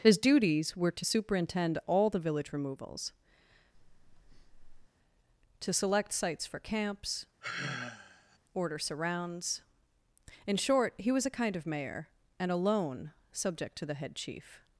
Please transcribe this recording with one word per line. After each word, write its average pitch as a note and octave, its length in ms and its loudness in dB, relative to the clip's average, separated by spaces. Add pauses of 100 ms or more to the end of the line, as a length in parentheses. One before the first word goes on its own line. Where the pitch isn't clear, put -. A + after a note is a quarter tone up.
His A3 160 10
duties G#3 580 4
were F3 140 2
to - 160 -6
superintend F3 800 0
all G3 240 4
the G3+ 140 -2
village D3+ 300 -2
removals, C3+ 580 -6 (2500)
to F3+ 140 -2
select G3+ 400 0
sites - 320 -4
for - 120 -10
camps, - 680 -4 (1300)
order D#3+ 240 -2
surrounds; F3 840 -4 (840)
in G3+ 100 2
short, B3+ 400 2
he G#3 140 0
was C4 160 2
a C4 100 -6
kind A3 180 0
of E3+ 120 -6
mayor, D3+ 420 -6 (300)
and F3+ 120 -2
alone F3 600 0 (200)
subject - 460 -4
to - 100 -8
the D3 60 -6
head C#3+ 220 -8
chief. - 480 -12 (160)